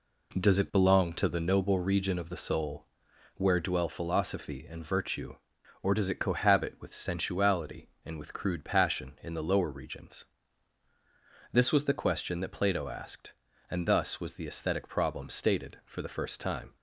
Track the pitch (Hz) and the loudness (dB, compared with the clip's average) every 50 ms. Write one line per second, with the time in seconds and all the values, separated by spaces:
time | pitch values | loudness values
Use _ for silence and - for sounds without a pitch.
0 | _ _ _ _ _ _ - 95 90 104 95 95 95 - - 98 92 92 95 95 | _ _ _ _ _ _ -6 4 4 6 6 6 2 2 4 4 6 8 6 6
1 | 90 85 85 - - 90 80 85 82 90 95 98 92 98 98 92 87 95 98 98 | 4 2 0 0 0 0 0 0 2 2 2 2 4 2 2 2 2 2 2 2
2 | 92 95 92 87 82 85 90 - - - 90 80 78 73 76 - _ _ _ _ | 2 0 -2 -2 -4 -6 -6 -6 -2 0 0 0 0 -2 -6 -10 _ _ _ _
3 | _ _ _ _ - - _ - 92 95 90 87 80 90 90 87 87 82 - - | _ _ _ _ -20 -20 _ 0 2 2 2 2 2 0 0 0 0 -2 -2 -4
4 | 87 85 87 98 98 - - 92 - - 71 67 64 62 82 82 78 - 95 98 | -2 0 2 2 2 0 -2 -4 -6 -8 -8 -8 -8 -10 -10 -10 -4 -2 -2 -2
5 | - - - - 65 - - - _ _ _ _ _ - - _ - - - 110 | 0 -2 -6 -6 -6 -10 -12 -16 _ _ _ _ _ -20 -20 _ 0 0 2 2
6 | 101 92 - - - 104 87 - - 104 98 95 80 - - _ - - - - | 2 0 0 -2 -2 -2 -2 2 6 6 6 6 4 -2 -6 _ -14 -8 -6 -4
7 | - - 87 87 - - 90 92 98 101 98 87 78 73 - - - _ _ _ | -2 -2 -2 -2 -2 -2 0 2 2 2 2 0 -2 -8 -10 -14 -14 _ _ _
8 | _ - 80 76 69 - - - - 98 87 76 - - - 95 92 82 - - | _ -10 -10 -10 -10 -10 -12 -4 -2 -2 -2 -2 -6 0 2 2 2 2 0 -6
9 | 69 67 69 _ - 82 82 80 78 85 95 101 90 78 67 67 65 - - - | -6 -12 -14 _ -8 -6 -4 -4 0 2 2 2 2 0 -4 -10 -12 -12 -12 -14
10 | - - - - - _ _ _ _ _ _ _ _ _ _ _ _ _ _ _ | -14 -14 -14 -16 -16 _ _ _ _ _ _ _ _ _ _ _ _ _ _ _
11 | _ _ _ _ _ _ - - - - - 120 127 - - 143 - - 135 - | _ _ _ _ _ _ -20 -20 -20 2 2 2 4 4 2 2 2 2 -2 2
12 | - 98 82 - - - 87 87 92 - - - 104 101 90 80 71 65 57 - | 0 0 0 0 -2 -4 -4 -2 -4 -6 -2 0 0 0 2 0 -4 -4 -6 -8
13 | - - - - - - - _ _ _ _ _ _ _ - 90 85 92 104 87 | -8 -10 -12 -12 -14 -20 -20 _ _ _ _ _ _ _ -4 -2 2 4 2 4
14 | 80 - - - 87 82 - - 80 76 - - - 90 85 78 - - - 95 | 2 0 -2 -2 -4 -8 -6 -8 -6 -4 -4 -2 -2 -2 -2 -2 -6 -4 -2 0
15 | 85 78 73 73 69 69 - - - 110 101 90 67 67 - - _ _ - 90 | 0 0 -2 -4 -4 -2 -2 0 2 2 0 0 -2 -10 -14 -18 _ _ -8 -8
16 | 76 69 - - 71 - - - - 95 87 65 - 73 _ _ | -8 -6 -6 -6 -6 -4 -6 -4 -4 -4 -4 -4 -8 -14 _ _